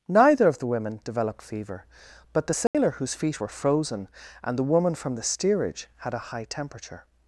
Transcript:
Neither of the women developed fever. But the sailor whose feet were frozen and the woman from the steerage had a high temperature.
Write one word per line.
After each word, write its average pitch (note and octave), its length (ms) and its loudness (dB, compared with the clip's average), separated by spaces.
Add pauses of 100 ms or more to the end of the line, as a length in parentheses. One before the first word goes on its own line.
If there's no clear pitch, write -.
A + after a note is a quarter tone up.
Neither A#3+ 400 8
of D3+ 100 4
the - 80 -8
women A2 380 -2
developed A2 400 -4
fever. G2+ 420 -10 (480)
But D#3 140 0
the E3 80 0
sailor A#3 400 2
whose - 220 -6
feet D#3 280 -4
were G#2 80 -4
frozen C#3+ 600 -2 (360)
and A#2+ 140 -2
the C3 120 0
woman E3+ 240 4
from C#3 200 -6
the A2+ 80 -8
steerage F#3 680 -2 (100)
had - 160 -6
a - 200 -10
high A2+ 140 -8
temperature. - 600 -12 (220)